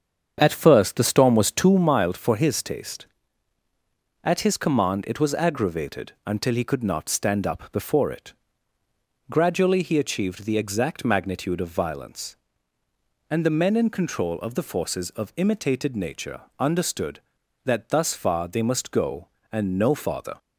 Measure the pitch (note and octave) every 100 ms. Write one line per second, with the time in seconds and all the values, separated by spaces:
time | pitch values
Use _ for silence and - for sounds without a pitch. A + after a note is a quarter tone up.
0 | _ _ _ - D3+ - E3 B2 F#2+ -
1 | B2 - C3 A2+ G2 - F#3 F#3+ E3 C3
2 | F2 F#2 - G#2+ D3+ - - - - -
3 | - _ _ _ _ _ _ _ _ _
4 | _ _ - F3 G#3+ - F3 B2+ F#2 G2
5 | - A2+ D3 C#3+ E3+ C#3+ G2 E2 C#2+ -
6 | - _ - G#2 C3 A#2+ A#2+ C3+ G#2+ D#2
7 | - - G#2+ G2+ F2+ - - G#2 - D3+
8 | F#2 B1+ - _ _ _ _ _ _ _
9 | _ _ - D3 F3 E3+ F#3 F#3 E3 D#3
10 | C#3 - F#2+ F2+ G#2 G#2+ G#2 G2+ C3+ -
11 | B2+ G2+ F#2+ F2+ - F2 F2 E2+ E2+ D2
12 | A#1 - - - _ _ _ _ _ _
13 | _ _ _ D#3+ D#3+ D#3 F3+ A3 A#3 -
14 | E3+ - F2 E2 G#2 B2+ - F#2 D#2+ F#2
15 | F2 - G#2 - G3 G#3+ C#3+ C3 D3 A#2
16 | E2 - D2 C2 - - C3+ F3 E3 -
17 | D#2+ D2 _ _ _ _ C3 A#2 - D3
18 | E3 - G2 E2+ F2 A2+ A2+ B2 - A#2
19 | D2 C#2+ - _ _ A2 G2 F#2 A2+ D3
20 | - C2+ - - _